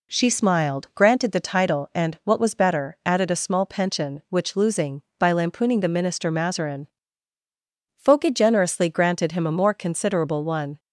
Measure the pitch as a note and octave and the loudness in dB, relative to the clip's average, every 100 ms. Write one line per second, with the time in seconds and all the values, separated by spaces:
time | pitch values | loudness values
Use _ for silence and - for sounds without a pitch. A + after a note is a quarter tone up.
0 | _ - B3 - G3+ F3 D3+ C#3 - - | _ -2 0 2 2 2 0 -4 -8 4
1 | G3+ B3+ A#3 F3+ - F#3+ F#3 D3 C#3+ - | 4 4 0 -2 -2 0 0 0 -2 -4
2 | E3 D#3+ - A3 A3+ - F#3 D#3+ C#3 - | -4 -4 -2 0 0 2 0 0 -6 -6
3 | - F3+ F3+ F3 - F#3 G3 - F#3+ - | -2 0 0 -2 -2 -2 -2 -2 -4 -2
4 | D3 C#3 _ F#3 F3 G3 G#3+ G#3 D3 C#3 | -6 -8 _ -4 -2 0 0 0 -4 -6
5 | _ _ F3 E3+ E3+ - A#3+ A#3 F3+ E3+ | _ _ 0 2 -2 -2 0 2 0 0
6 | F3+ - E3+ D#3+ E3+ F3+ D3+ C#3 D3 _ | -2 -2 -4 -2 -4 -4 -6 -8 -14 _
7 | _ _ _ _ _ _ _ _ _ _ | _ _ _ _ _ _ _ _ _ _
8 | - D4 E4 A#3+ A3 A3+ F3+ - F3 E3+ | 4 4 4 2 2 4 0 0 -2 2
9 | F3 F3 E3 F3 E3 D#3+ G3+ G3+ F3 E3 | 0 0 -2 -2 -2 0 0 0 -6 -4
10 | G#3 F#3 D#3 D3+ D#3 D#3+ C#3+ D3 _ | -2 -2 -2 -2 -2 -4 -6 -10 _